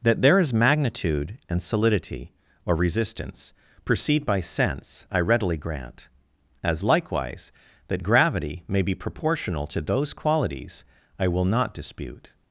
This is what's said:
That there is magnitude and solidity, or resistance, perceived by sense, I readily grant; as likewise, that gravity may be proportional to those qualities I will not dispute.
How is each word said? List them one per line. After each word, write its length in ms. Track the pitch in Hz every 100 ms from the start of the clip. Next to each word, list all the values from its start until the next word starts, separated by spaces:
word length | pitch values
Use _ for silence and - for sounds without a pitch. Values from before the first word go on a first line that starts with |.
That 180 | 117 110
there 180 | 127 190
is 140 | 156
magnitude 840 | 117 120 151 135 - 85 76 78 117 _
and 140 | 87
solidity, 680 | - 107 113 104 - 64 - _ _ _
or 100 | -
resistance, 760 | 82 87 85 113 - - - - _ _ -
perceived 400 | - 113 - 147
by 140 | 147 98
sense, 680 | 90 - 117 69 - - -
I 80 | 92
readily 380 | 85 117 98 80
grant; 520 | 82 73 60 - - _ _ _ _ _
as 200 | 90 80
likewise, 680 | 101 165 - 80 64 - - _ - _ -
that 160 | 95
gravity 600 | 87 117 160 101 73 80 -
may 140 | 98
be 140 | 92
proportional 720 | 90 104 - 160 165 - 78 73
to 140 | -
those 320 | 80 113 147
qualities 720 | - 151 156 98 69 - - - _ _ -
I 80 | 92
will 180 | 87
not 280 | 90 113 123
dispute. 580 | - 73 - 67 67 - _ _